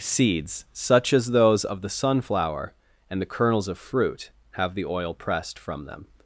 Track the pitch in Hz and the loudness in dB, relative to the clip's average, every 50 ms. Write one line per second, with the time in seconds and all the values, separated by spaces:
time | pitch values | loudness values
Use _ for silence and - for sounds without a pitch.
0 | - - - - 131 110 90 80 71 - - - - _ _ - - - 127 123 | -4 -2 2 2 2 2 2 0 -4 -6 -10 -12 -12 _ _ -8 2 4 4 4
1 | 127 - 143 131 113 120 120 120 113 110 107 101 - - 101 95 95 101 - - | 6 4 2 2 2 4 4 6 6 6 6 4 0 -4 -6 -8 -8 -8 -6 -2
2 | - 135 135 131 120 - 104 92 82 80 76 71 71 - _ _ _ _ _ _ | 0 0 0 0 0 0 -2 -2 0 -2 -4 -6 -10 -12 _ _ _ _ _ _
3 | _ _ 95 95 95 - - - 117 117 113 107 95 98 92 - - - - 131 | _ _ -4 -4 -4 -4 -2 0 2 2 2 2 0 -4 -8 -10 -10 -4 -2 0
4 | 107 78 - - - - _ _ _ _ - - 92 90 92 101 90 73 87 90 | 0 0 -2 -6 -16 -20 _ _ _ _ -4 -4 -4 -4 -2 -6 -6 -4 -4 -4
5 | 87 85 82 _ - - 90 80 78 - - - - - 78 73 73 71 71 73 | -4 -6 -8 _ -4 -4 -4 -4 -4 -8 -14 -12 -10 -10 -10 -10 -10 -12 -14 -16
6 | 92 _ _ _ _ | -18 _ _ _ _